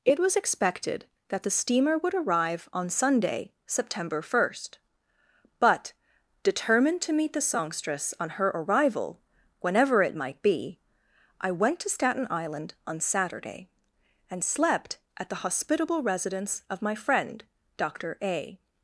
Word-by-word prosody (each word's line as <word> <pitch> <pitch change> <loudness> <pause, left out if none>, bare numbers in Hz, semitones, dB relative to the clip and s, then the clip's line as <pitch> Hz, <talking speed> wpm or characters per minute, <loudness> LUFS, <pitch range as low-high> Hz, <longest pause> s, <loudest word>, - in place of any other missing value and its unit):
It 270 +5 +5
was 380 +2 +4
expected 415 - 0 0.2
that 195 -1 -4
the 205 - -2
steamer 260 +9 +4
would 360 +4 -1
arrive 170 - 0
on 180 -1 -3
Sunday, 260 +4 +2
September 170 -10 -2
first, 240 +8 0 0.8
but, - - +5 0.5
determined 315 - +3
to 330 -4 0
meet 310 0 +1
the 300 - -1
songstress 155 - -1
on 170 +2 -6
her 195 0 +3
arrival 275 - +1 0.4
whenever 225 +4 +5
it 180 - +1
might 135 -3 -7
be, 205 - 0 0.6
I 185 0 0
went 220 - +1
to 410 - -5
Staten 260 - +1
Island 155 -2 -5
on 160 0 -6
Saturday, 190 0 -1 0.6
and 180 -1 -8
slept 320 - +1 0.2
at - - -7
the - - -7
hospitable 320 +1 +1
residence 190 -1 -2
of 190 +1 -6
my 210 0 -1
friend, - - 0 0.3
Doctor - - -4
A. 195 +1 -4
210 Hz, 135 wpm, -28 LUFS, 175-295 Hz, 0.8 s, It